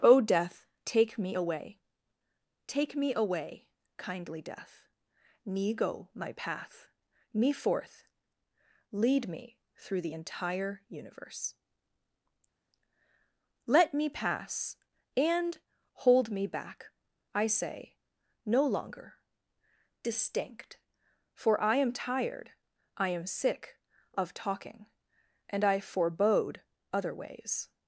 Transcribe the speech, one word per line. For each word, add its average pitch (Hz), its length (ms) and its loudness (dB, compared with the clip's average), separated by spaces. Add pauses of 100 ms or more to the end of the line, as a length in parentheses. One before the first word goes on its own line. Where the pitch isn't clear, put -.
O 247 200 10
Death, 180 440 2 (200)
take 226 320 2
me 190 180 -2
away. 170 460 -4 (880)
Take 285 280 -2
me 285 180 0
away, 180 560 -2 (280)
kindly 175 440 -8
Death; - 460 -16 (580)
me 196 280 0
go 190 400 -4
my 151 200 -8
path - 560 -10 (440)
me 247 200 2
forth, - 520 -2 (840)
lead 220 380 2
me - 300 -10 (180)
through 185 240 -4
the 160 140 -4
entire 185 760 -6
universe. - 680 -12 (2000)
Let 302 260 6
me 302 160 0
pass; - 680 -4 (400)
and 339 420 0 (340)
hold 247 380 6
me 196 160 -2
back, - 440 -10 (420)
I 214 140 0
say, - 500 -6 (480)
no 247 200 4
longer; 190 500 -4 (880)
distinct - 760 -6 (540)
for - 280 2
I 220 160 2
am 262 160 2
tired, - 580 -4 (460)
I 190 120 0
am 175 160 -2
sick, - 540 -2 (360)
of 180 180 -2
talking, - 540 -8 (640)
and 202 140 0
I 196 160 4
forebode 180 840 2 (320)
other 185 220 -2
ways. - 540 -8 (180)